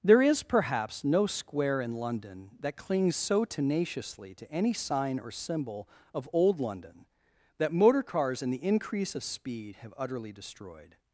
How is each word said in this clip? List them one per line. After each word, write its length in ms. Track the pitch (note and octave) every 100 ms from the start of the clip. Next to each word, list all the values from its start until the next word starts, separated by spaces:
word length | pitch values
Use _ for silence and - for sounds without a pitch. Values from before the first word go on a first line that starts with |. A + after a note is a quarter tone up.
There 180 | F#3 A#3
is, 200 | C#4 D4+
perhaps, 640 | - A#3 A#2+ B2 G#2+ -
no 240 | C#3+ E3+ G#3
square 520 | - - C#3+ C#3+ C3+
in 120 | A#2+
London 600 | A#2 A#2+ A#2 G#2 F#2 G2 -
that 160 | C#3
clings 400 | - - F#3+ F#3
so 300 | - - G3+
tenaciously 880 | A3+ - C#3 D3+ F3 C3+ - - G2
to 160 | F#2+ -
any 220 | D#3+ A3+
sign 460 | A3 - C#3 C3+ C3
or 100 | A#2
symbol 580 | - - D#3+ B2 G#2 - - _
of 140 | D3+ C3
old 260 | E3+ F#3 F3
London 480 | A#2 G2 E2 E2+ - _ _ _ _ _
that 160 | D#3
motor 280 | E3+ G#3+ C#4
cars 400 | - E3+ C3+ B2+
and 100 | B2+
the 120 | B2+
increase 500 | F3 G#3+ - G3+ F#3+
of 80 | -
speed 540 | - - C3 A#2 G#2 G2
have 160 | A2+ G2
utterly 340 | C3 B2+ A2
destroyed. 640 | G2+ - - G2 D#2+ D2+ _ _